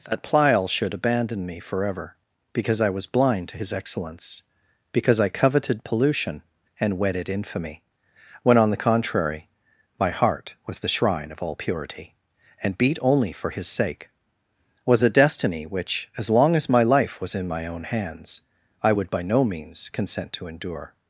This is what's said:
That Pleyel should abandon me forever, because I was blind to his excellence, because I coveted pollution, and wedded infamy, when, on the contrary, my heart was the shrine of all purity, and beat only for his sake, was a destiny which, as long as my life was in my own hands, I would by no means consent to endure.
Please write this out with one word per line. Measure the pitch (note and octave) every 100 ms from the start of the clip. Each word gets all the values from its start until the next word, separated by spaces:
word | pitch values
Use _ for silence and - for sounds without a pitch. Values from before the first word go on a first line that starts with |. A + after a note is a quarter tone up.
That | - -
Pleyel | - D3+ D3 A2 F#2
should | - G2
abandon | F2+ A#2 A#2+ A#2 G#2+
me | F2+ E2+
forever, | - F#2+ G2+ F2 D2+ _ _ _ _
because | - A2+ A2
I | G#2+
was | F#2+
blind | - B2 C3 G2+ F2
to |
his | - G2
excellence, | G2 - - E2 E2 - - _ _ _ _ _
because | B2 - A2
I | G2+
coveted | - C3+ C#3 - A#2
pollution, | - A2+ C#3 D3 - D2+ _ _ _ _
and | G#2+ F#2
wedded | G2 F#2 F2
infamy, | G2 G#2 G2 D#2+ D2+ _ _ _ _ - -
when, | B2 A#2+
on | G#2+
the | G2+
contrary, | A#2+ A2+ A2+ G2+ D#2 D#2 - _ _ _ _ _
my | F#2
heart | - A#2 D2+ - -
was | - G2+
the | -
shrine | - A2+ E2 D2+
of | D#2
all | E2+ D2
purity, | - E2+ C#2+ - - _ _ _ _ _
and | G2+ F#2
beat | B2 -
only | C3 C#3 G2+
for | D#2 -
his | G2 F2+
sake, | - G2+ C#2+ - _ _ _ _ _ _ _
was | - A#2+
a | A#2+
destiny | C#3 C#3+ - A2 E2 D#2
which, | F#2+ E2+ - - -
as | G#2
long | A2 D3+
as | E3 -
my | B2
life | A#2 C3+ G2+ -
was | F#2
in | G2 F2+
my | E2 E2
own | E2+
hands, | E2+ A#2 F#2 D#2 D#2 - _ _ _ _
I | A2+
would | G2+ F#2
by | F2
no | F2+ A#2+
means | B2+ E2+ D2+ D#2 -
consent | - G2 - D#2
to | - E2+
endure. | D#2+ F2+ D#2+ D2 _